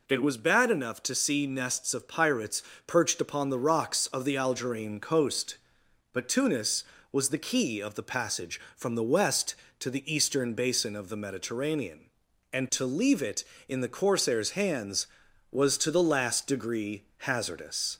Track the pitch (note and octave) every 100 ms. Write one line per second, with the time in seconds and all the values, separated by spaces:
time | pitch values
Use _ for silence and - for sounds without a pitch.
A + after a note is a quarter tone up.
0 | - C3+ C#3+ A#2+ C3+ G#3 B3 F3+ A#2+ A2
1 | - B2+ - C#3+ C#3 C3 B2+ - - B2+
2 | - - D#3+ B2+ G#2+ - - - - E3+
3 | E3 - D3 D3 C#3 C3 C#3+ D#3+ B2+ -
4 | - C3+ B2+ C#3 C3 A#2 B2 A2+ G#2+ G#2
5 | - D#3+ C3 - - - _ _ _ _
6 | _ B2+ - B3 C4+ C3 G#2+ - - -
7 | _ C#3 C3 D3+ - B3+ E3+ G#2+ G#2 G2+
8 | - B2+ A2 - E2+ - - - C3 A#2
9 | A2+ E3+ F3+ - - - - _ C3+ C3+
10 | C#3 D#3 - C#3 A#2+ A2 B2+ A#2+ A2+ G#2
11 | F#2 G#2 G2+ F#2+ - A#2 D3 D#3 G2 D2+
12 | - _ _ _ _ C3 B2+ - C3 D3
13 | C4 A3 A2+ - - - - C3 B2 -
14 | G3 F3+ - A#2 G2+ - G3+ C#3 G2+ F#2+
15 | - - - _ _ B2+ C#3 - D#3+ E3
16 | E3+ C#3 B2 - - C3+ A2+ A2+ G#2 G#2
17 | _ _ - B2 F#2 D#2+ D2+ - -